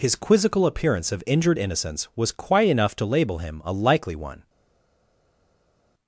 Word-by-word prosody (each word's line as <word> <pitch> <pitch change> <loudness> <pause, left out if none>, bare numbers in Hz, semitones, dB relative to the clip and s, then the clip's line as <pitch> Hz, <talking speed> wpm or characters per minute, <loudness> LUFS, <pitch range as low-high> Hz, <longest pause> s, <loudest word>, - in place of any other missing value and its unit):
His 130 -3 +2
quizzical 205 -3 +3
appearance 145 - -1
of 95 -3 -6
injured 165 +5 +2
innocence 80 -5 -4
was 115 -1 -1
quite 200 +3 +2
enough 105 -3 +1
to 110 - -3
label 110 - -1
him 80 -2 -11
a 90 - -4
"likely 100 - +1
one." 75 -4 -13
110 Hz, 150 wpm, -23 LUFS, -, -, quizzical